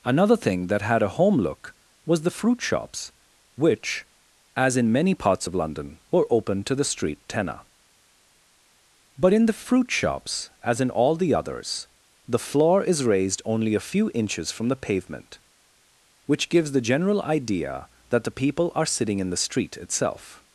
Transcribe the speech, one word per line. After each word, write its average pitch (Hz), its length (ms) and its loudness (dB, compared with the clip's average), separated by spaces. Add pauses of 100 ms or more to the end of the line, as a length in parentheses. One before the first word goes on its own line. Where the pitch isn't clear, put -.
Another 185 320 4
thing 90 320 -2
that 101 140 0
had 107 220 2
a 101 60 2
home 180 280 2
look 80 380 -4 (300)
was 165 160 0
the 170 100 0
fruit 240 300 0
shops, - 500 -4 (440)
which, - 500 0 (500)
as 131 200 2
in 117 160 4
many 160 220 2
parts - 340 0
of 87 100 -6
London, 76 440 -6 (120)
were 165 200 4
open 104 340 0
to 139 100 -2
the 135 120 0
street; - 420 -4
tenor 92 340 -4 (1600)
but 180 160 4
in 226 140 4
the 220 60 0
fruit 247 360 0
shops, - 640 -4 (120)
as 117 160 0
in 127 120 0
all 127 240 2
the 165 180 0
others, 67 560 -4 (400)
the 120 100 0
floor 165 460 2
is 156 200 0
raised 95 420 2
only 110 280 0
a 101 60 0
few 208 340 -2
inches 101 380 -4
from 113 160 -4
the 131 80 0
pavement, 90 600 -6 (880)
which - 240 0
gives 160 220 2
the 135 80 4
general 170 420 0
idea 95 680 -4 (220)
that 120 140 2
the 117 60 -2
people 147 440 -2
are 156 100 0
sitting 104 340 -2
in 95 120 -2
the 87 60 -4
street - 400 -4
itself. - 680 -6 (120)